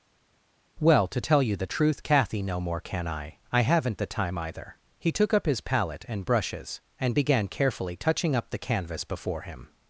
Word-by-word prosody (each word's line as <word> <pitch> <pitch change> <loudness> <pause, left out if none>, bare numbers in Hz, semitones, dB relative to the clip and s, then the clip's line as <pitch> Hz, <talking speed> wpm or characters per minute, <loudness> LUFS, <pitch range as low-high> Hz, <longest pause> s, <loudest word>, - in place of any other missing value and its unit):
"Well, 150 - +6
to 125 - -3
tell 145 +3 +4
you 110 -6 0
the 95 - -4
truth, 150 - +1
Kathy, 130 -8 +3
no 90 -2 -3
more 85 -1 -3
can 85 -2 -5
I. 80 -1 -7
I 125 0 +4
haven't 125 - +2
the - - -2
time 95 -4 -3
either." 80 -1 -7 0.2
He 165 - +1
took 210 +6 +2
up 210 -4 +3
his 135 -8 +1
palette 100 - -1
and 100 -5 -6
brushes - - -1 0.2
and 125 -2 +1
began 135 -8 +3
carefully 95 -10 -1
touching 160 - +1
up 120 - -2
the - - -4
canvas 90 - -3
before - - -5
him. - - -13
115 Hz, 195 wpm, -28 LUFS, 90-145 Hz, 0.2 s, Well